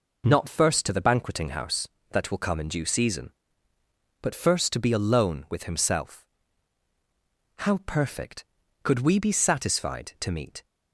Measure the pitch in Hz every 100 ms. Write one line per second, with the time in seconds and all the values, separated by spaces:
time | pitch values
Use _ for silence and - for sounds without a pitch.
0 | _ _ - 143 - - 160 - - 95
1 | 120 120 - - 76 76 60 - - _
2 | _ 101 - 98 - 80 78 85 80 -
3 | 120 82 62 _ _ _ _ _ _ _
4 | _ _ 127 - 170 175 - 123 117 110
5 | 104 120 101 73 69 82 - 82 - 87
6 | 65 - _ _ _ _ _ _ _ _
7 | _ _ _ _ _ - 202 196 - 151
8 | 139 - 65 - - _ _ _ - 131
9 | 135 202 208 196 - 151 98 - - 64
10 | - _ - 82 69 - _ _ _